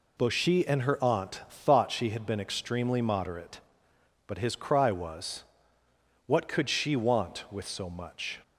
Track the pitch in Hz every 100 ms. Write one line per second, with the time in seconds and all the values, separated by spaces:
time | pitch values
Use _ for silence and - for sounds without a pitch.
0 | _ - 120 - - 180 - 143 127 139
1 | 123 107 95 - - - - 135 104 -
2 | 120 110 110 107 98 - - 120 120 123
3 | 117 101 90 85 85 - _ _ _ _
4 | _ _ - 104 120 - - 143 131 90
5 | 85 80 - - - _ _ _ _ _
6 | _ _ - 156 - - 135 - 147 139
7 | 113 120 87 - - 101 - - 90 87
8 | 85 - - - _